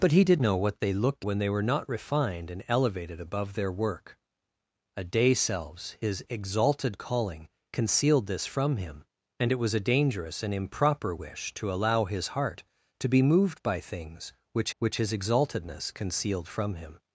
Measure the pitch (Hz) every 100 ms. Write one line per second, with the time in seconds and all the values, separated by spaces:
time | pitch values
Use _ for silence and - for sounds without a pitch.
0 | 180 165 185 165 117 92 101 - 101 98
1 | 120 143 101 101 101 104 107 139 - 117
2 | - 151 123 87 85 90 - 120 127 95
3 | 85 82 82 101 101 98 98 92 110 87
4 | - - _ _ _ _ _ _ _ -
5 | 90 113 127 123 - 95 76 85 - -
6 | 110 95 - 117 95 104 120 143 127 101
7 | - 123 107 80 80 _ _ - 110 -
8 | 147 147 101 92 - - 143 120 85 73
9 | - _ _ _ 120 127 113 107 98 127
10 | 147 104 82 - 107 98 95 - 147 147
11 | 101 85 78 - - - 104 92 107 113
12 | 95 98 - 135 131 - - _ _ _
13 | 127 131 135 170 196 - 110 90 - 92
14 | 80 82 - _ _ 117 110 - 113 -
15 | 107 107 98 120 147 107 85 78 - -
16 | 98 - 104 95 82 - 104 85 80 78
17 | _